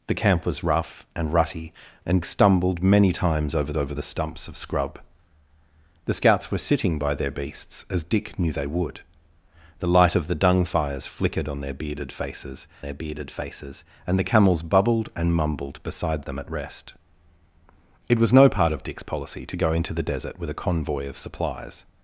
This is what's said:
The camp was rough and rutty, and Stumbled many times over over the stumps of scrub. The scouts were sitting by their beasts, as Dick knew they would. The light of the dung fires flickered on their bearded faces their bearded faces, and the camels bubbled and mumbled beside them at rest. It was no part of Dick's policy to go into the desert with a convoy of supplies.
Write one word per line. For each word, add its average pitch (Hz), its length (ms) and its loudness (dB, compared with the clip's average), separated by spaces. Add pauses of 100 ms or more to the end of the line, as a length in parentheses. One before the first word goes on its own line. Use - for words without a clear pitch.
The 98 80 0
camp 92 300 2
was 82 180 -2
rough 82 420 -2 (100)
and 78 180 -2
rutty, 82 400 0 (320)
and 92 200 2
Stumbled 92 580 4
many 98 300 6
times 78 420 0
over 73 220 0
over 71 180 -2
the 71 100 -4
stumps - 440 -4
of 73 100 -10
scrub. 69 420 -4 (1040)
The 110 80 0
scouts 104 380 4
were 98 80 0
sitting 87 400 2
by 73 160 0
their 73 160 -2
beasts, - 580 -6
as 87 140 -2
Dick - 360 -2
knew 82 140 2
they 71 140 -4
would. 78 340 -4 (760)
The 90 80 -2
light 87 280 6
of 80 120 2
the 85 80 0
dung 92 300 4
fires 71 400 -2
flickered 80 440 -4
on 71 120 -6
their 69 120 -6
bearded 71 380 -6
faces 67 560 -8 (140)
their 71 120 -8
bearded 73 360 -8
faces, 71 540 -10 (220)
and 92 120 2
the 95 60 0
camels 95 380 4
bubbled 104 520 2
and 85 200 2
mumbled 76 480 -2
beside 80 420 -2
them 69 140 -6
at 71 120 -10
rest. - 440 -8 (1120)
It 117 100 4
was 113 140 2
no 131 160 8
part 87 240 2
of 73 100 -4
Dick's - 220 -8
policy 71 420 -6
to 92 100 -8
go 85 160 2
into 82 220 0
the 82 80 -2
desert 69 360 -6
with 82 120 -6
a 73 100 -6
convoy 76 480 -2
of 67 80 -8
supplies. 64 680 -6 (200)